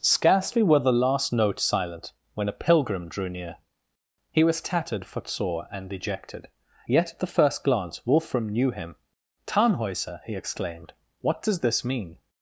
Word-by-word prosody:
Scarcely 195 Hz, +4 st, +5 dB
were 155 Hz, -7 st, +6 dB
the 130 Hz, -2 st, +3 dB
last 130 Hz, +3 st, +2 dB
notes 110 Hz, -4 st, +1 dB
silent 85 Hz, -2 st, -1 dB, 0.2 s
when 105 Hz, -1 st, -2 dB
a -, -, -5 dB
pilgrim 120 Hz, -, +2 dB
drew 95 Hz, +2 st, -5 dB
near. 90 Hz, -2 st, -9 dB, 0.7 s
He 160 Hz, -, +5 dB
was 165 Hz, 0 st, +3 dB
tattered, 155 Hz, -, -3 dB
footsore 85 Hz, -2 st, -4 dB
and 95 Hz, -1 st, -9 dB
dejected, 95 Hz, -2 st, -7 dB, 0.4 s
yet 165 Hz, +7 st, +3 dB
at -, -, -30 dB
the 185 Hz, -, 0 dB
first 150 Hz, -5 st, +2 dB
glance 100 Hz, -, -1 dB
Wolfram 130 Hz, -5 st, +1 dB
knew 120 Hz, +5 st, +1 dB
him. 85 Hz, -8 st, -9 dB, 0.5 s
"Tannhäuser!" 190 Hz, -, 0 dB
he -, -, -6 dB
exclaimed. 85 Hz, -1 st, -6 dB, 0.3 s
"What -, -, -1 dB
does 205 Hz, -5 st, 0 dB
this 120 Hz, 0 st, +1 dB
mean? 115 Hz, -10 st, -4 dB
120 Hz, 155 wpm, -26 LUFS, -, 0.7 s, were